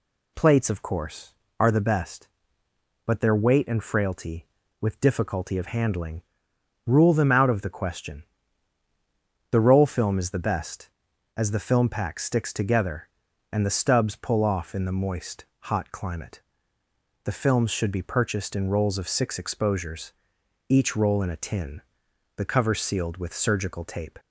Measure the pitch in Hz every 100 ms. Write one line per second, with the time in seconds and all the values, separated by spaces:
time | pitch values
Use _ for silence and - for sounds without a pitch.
0 | _ _ _ - 160 143 - 104 - 90
1 | 78 - - _ _ _ 113 107 107 101
2 | 85 - _ _ _ _ _ _ _ _
3 | - 113 113 107 113 143 - 113 - 110
4 | 98 92 85 82 _ _ _ _ 110 -
5 | 135 - 107 95 90 95 85 117 113 90
6 | 82 80 _ _ _ _ _ _ - 135
7 | 170 156 143 127 135 104 95 - 92 -
8 | - 73 - _ _ _ _ _ _ _
9 | _ _ _ _ _ 117 113 135 147 -
10 | 104 95 87 92 104 85 - - - _
11 | _ _ _ - 107 104 - 123 120 -
12 | 87 - - 120 - - 101 117 95 78
13 | - _ _ _ _ 104 101 - - 123
14 | 110 - - 113 107 95 82 98 92 95
15 | 95 90 - - - _ - 101 - -
16 | 95 85 62 - _ _ _ _ _ _
17 | _ _ - - 139 127 117 - 107 95
18 | - 127 117 104 - 101 95 101 104 98
19 | 87 - 131 - - - 107 95 82 80
20 | - _ _ _ _ _ _ 135 - 107
21 | 104 101 92 80 - 104 73 73 _ _
22 | _ _ _ - 98 135 110 104 - 98
23 | 85 90 87 - - 101 92 - 82 -
24 | 78 - _